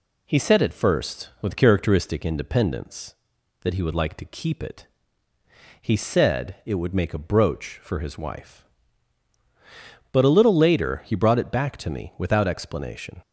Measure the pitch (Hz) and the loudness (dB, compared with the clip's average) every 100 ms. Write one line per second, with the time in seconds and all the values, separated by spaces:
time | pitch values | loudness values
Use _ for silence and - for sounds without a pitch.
0 | _ _ _ 147 - 214 110 - 107 76 | _ _ _ -2 4 4 2 0 0 0
1 | - - - _ 98 - 123 101 - 95 | -4 -12 -18 _ -8 4 4 4 4 2
2 | - 78 85 76 71 123 98 60 50 - | 0 -6 -4 -4 -2 -2 -2 -4 -10 -16
3 | - _ _ _ _ _ 95 92 82 80 | -20 _ _ _ _ _ -6 -2 -2 -2
4 | 80 - 82 - 160 - - - - _ | -4 -6 -18 -8 -6 -6 -8 -14 -20 _
5 | _ _ _ _ _ _ - _ - 110 | _ _ _ _ _ _ -20 _ -4 -2
6 | - 180 131 64 64 - - 98 87 95 | 0 2 2 0 -6 -12 -6 -4 -2 -2
7 | 82 76 76 104 98 - - - - 85 | -2 -6 0 2 4 0 -12 -18 -8 -6
8 | 78 - 78 50 - _ _ _ _ _ | -6 -8 -10 -10 -16 _ _ _ _ _
9 | _ _ _ _ _ _ - - - - | _ _ _ _ _ _ -20 -20 -20 -20
10 | _ 131 135 165 226 170 160 160 69 69 | _ 2 6 6 6 6 4 2 -2 -6
11 | - 98 110 120 - 123 139 - - 67 | -4 0 2 2 0 -4 -4 -6 -8 -8
12 | - - 90 107 95 - - 78 65 - | -10 -8 -2 0 0 -4 -8 -10 -10 -12
13 | - - _ | -16 -18 _